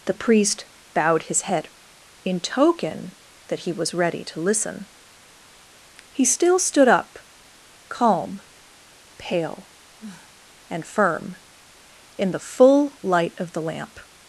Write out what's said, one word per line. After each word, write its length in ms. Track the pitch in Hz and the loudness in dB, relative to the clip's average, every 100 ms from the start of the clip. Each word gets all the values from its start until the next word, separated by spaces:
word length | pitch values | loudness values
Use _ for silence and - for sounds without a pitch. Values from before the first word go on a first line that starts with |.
The 80 | - | -4
priest 520 | - - 220 208 - - - - | -4 2 4 4 -2 -10 -20 -6
bowed 300 | 175 156 160 | -2 2 0
his 180 | - - | 0 -4
head, 280 | - 170 - - - - - - | -2 -4 -4 -20 -20 -20 -20 -10
in 140 | 190 180 | -6 -4
token 720 | - - 311 339 160 - 180 - - - - | -4 2 2 2 -6 -8 -14 -18 -20 -20 -10
that 140 | 165 | -8
he 120 | 185 | -6
was 200 | 160 160 | -4 -4
ready 300 | 170 175 - | 0 -2 -2
to 160 | - 160 | -12 -6
listen. 460 | 175 214 - - 196 - - - - - - - - - - - - | -2 -2 -4 -8 -16 -20 -20 -20 -20 -20 -20 -20 -20 -20 -20 -20 -12
He 160 | - | -2
still 340 | 254 - 349 359 | 0 4 4 4
stood 280 | - 302 262 | 2 4 6
up, 320 | 185 - - - - - - - - - | 4 2 -18 -20 -20 -20 -20 -20 -20 -18
calm, 540 | - 233 180 - 196 - - - - - - - - | 0 0 2 -4 -12 -16 -20 -20 -20 -20 -20 -20 -18
pale, 520 | - 180 160 - - - - - 220 175 - - - - - | -6 -4 -4 -10 -20 -20 -20 -20 -18 -18 -20 -20 -20 -20 -12
and 160 | 175 - | -12 -6
firm, 520 | - 190 160 - 180 - - - - - - - - | 0 0 0 -8 -16 -20 -20 -20 -20 -20 -20 -20 -4
in 140 | 190 | -4
the 80 | 156 | -4
full 580 | - - 262 277 285 - | -10 6 6 6 2 -4
light 380 | 190 175 170 - | 0 0 0 -6
of 140 | 170 | -8
the 80 | 170 | -6
lamp. 380 | 160 151 - - - - | -6 -8 -12 -16 -20 -20